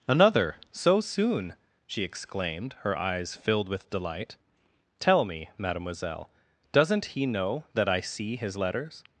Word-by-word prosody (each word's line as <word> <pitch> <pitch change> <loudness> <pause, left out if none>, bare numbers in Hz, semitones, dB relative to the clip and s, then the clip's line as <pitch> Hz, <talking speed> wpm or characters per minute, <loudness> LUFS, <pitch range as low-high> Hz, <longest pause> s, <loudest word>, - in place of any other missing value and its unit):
"Another! 195 - +7 0.2
so 180 +4 +5
soon!" 205 - 0 0.3
she - - -3
exclaimed, 95 +7 -5
her 100 -1 -1
eyes 90 -2 -2
filled 105 -3 +1
with 95 0 -6
delight. 90 -4 -5 0.6
"Tell 185 -4 +6
me, 80 -5 -9
Mademoiselle, 90 -3 -5 0.4
doesn't 205 +9 +5
he 135 0 -2
know 120 +6 -2
that 105 -3 +2
I 90 -1 +3
see 110 +4 -5
his 105 -6 -6
letters?" 100 +11 -3
105 Hz, 135 wpm, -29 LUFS, 90-145 Hz, 0.6 s, Another